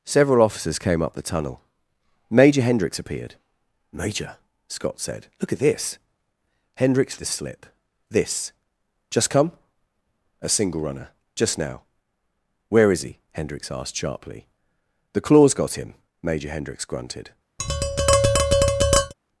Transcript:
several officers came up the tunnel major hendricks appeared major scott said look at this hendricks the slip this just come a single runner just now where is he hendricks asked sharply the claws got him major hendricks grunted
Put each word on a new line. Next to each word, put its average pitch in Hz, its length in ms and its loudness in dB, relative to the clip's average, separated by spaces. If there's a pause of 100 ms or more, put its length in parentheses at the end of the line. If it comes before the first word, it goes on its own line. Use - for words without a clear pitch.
several 139 380 4
officers 85 360 -2
came 85 220 0
up 73 120 -4
the - 80 -10
tunnel 71 400 -6 (680)
major 139 320 6
hendricks 117 380 0
appeared 60 360 -10 (560)
major - 460 -8 (320)
scott - 300 -8
said 53 280 -10 (140)
look - 100 -6
at - 80 -4
this - 380 -2 (760)
hendricks 131 440 0
the - 80 -14
slip - 420 -10 (420)
this - 440 -4 (580)
just - 200 0
come 151 220 2 (880)
a - 80 -8
single 87 320 -2
runner 69 300 -8 (240)
just - 240 -2
now 69 240 -6 (840)
where 107 240 4
is 85 100 -2
he - 160 -14 (140)
hendricks 73 400 -10
asked 65 240 -10
sharply 58 500 -10 (680)
the 104 80 0
claws 147 340 8
got 71 200 -4
him 57 200 -12 (280)
major 78 280 -4
hendricks 73 340 -10
grunted - 500 -12 (2000)